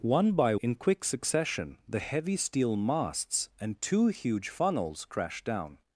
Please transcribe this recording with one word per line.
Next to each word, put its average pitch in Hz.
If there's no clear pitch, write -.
One 165
by 127
in 120
quick -
succession 123
the 107
heavy 160
steel 127
masts 107
and 107
two 220
huge 110
funnels 117
crashed -
down. 87